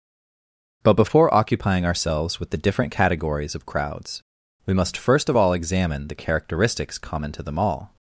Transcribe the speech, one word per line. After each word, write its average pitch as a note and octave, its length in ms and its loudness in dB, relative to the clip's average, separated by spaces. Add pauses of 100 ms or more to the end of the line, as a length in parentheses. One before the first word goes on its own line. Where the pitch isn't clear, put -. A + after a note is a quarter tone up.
(840)
But A2 100 6
before D3+ 400 4
occupying G2+ 520 2
ourselves E2 540 -2
with E2 100 -8
the E2 80 -2
different - 340 0
categories D#2 640 0
of D2+ 120 -10
crowds, - 560 -8 (440)
we F#2+ 80 0
must F#2+ 240 0
first C#3+ 320 2
of B2 80 2
all F#2 160 4
examine E2+ 540 -2
the D2 80 -10
characteristics E2 840 -2
common D2+ 360 -8
to - 100 -12
them D2+ 160 -6
all. G2 340 -4 (160)